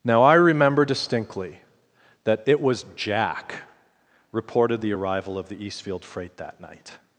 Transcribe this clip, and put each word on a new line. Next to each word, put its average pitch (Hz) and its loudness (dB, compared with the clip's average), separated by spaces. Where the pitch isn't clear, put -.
"Now 117 4
I 143 8
remember 147 4
distinctly 110 -4
that 107 0
it 143 4
was 127 0
Jack 101 -6
reported 117 0
the 107 -2
arrival 95 -4
of 92 -10
the 104 -12
Eastfield 95 -10
freight - -14
that - -16
night. 80 -20